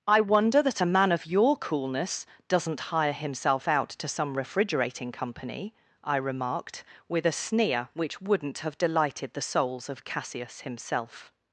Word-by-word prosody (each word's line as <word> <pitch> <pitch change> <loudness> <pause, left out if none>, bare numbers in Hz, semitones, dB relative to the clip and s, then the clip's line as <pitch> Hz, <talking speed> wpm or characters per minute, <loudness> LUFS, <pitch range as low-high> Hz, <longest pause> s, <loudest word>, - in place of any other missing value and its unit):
"I 210 +1 +8
wonder 215 +6 +6
that 265 -9 0
a 180 - +4
man 190 +1 +5
of 170 -2 +1
your 220 - +5
coolness 135 - -3 0.2
doesn't 165 -4 +1
hire 155 -3 +1
himself 140 -1 -1
out 155 - +3
to 150 - -7
some 145 -2 -2
refrigerating 130 - 0
company," 130 - -8 0.3
I 145 -1 +1
remarked, 130 -2 -4 0.2
with 170 0 0
a 165 - +5
sneer 205 - +1
which 165 0 -4
wouldn't 190 -9 0
have 155 -1 -6
delighted 160 -6 +1
the - - -6
souls 125 +1 -1
of 130 -4 -9
Cassius 120 -1 -7
himself. 120 -2 -6
155 Hz, 155 wpm, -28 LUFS, 130-190 Hz, 0.3 s, I